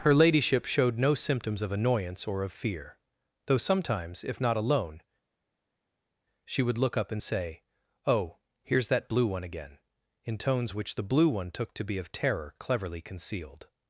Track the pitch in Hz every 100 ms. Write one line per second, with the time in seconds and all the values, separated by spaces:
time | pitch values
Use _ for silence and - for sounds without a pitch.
0 | 151 143 165 156 - 123 - - 127 113
1 | 131 151 - 131 - 104 104 101 120 117
2 | 90 92 - 98 98 - 113 85 71 -
3 | _ _ _ _ - 131 - 190 - 101
4 | 85 87 - - 123 110 110 143 85 78
5 | _ _ _ _ _ _ _ _ _ _
6 | _ _ _ _ - - 120 113 127 120
7 | 101 104 - 104 87 80 _ _ _ _
8 | - 117 87 - _ _ - 135 120 123
9 | - 120 117 92 87 85 71 71 _ _
10 | _ _ - 110 - 127 120 98 101 -
11 | 101 135 165 107 90 - 117 - 104 98
12 | 90 - 139 95 73 _ - 123 92 85
13 | - 92 - 98 76 73 - _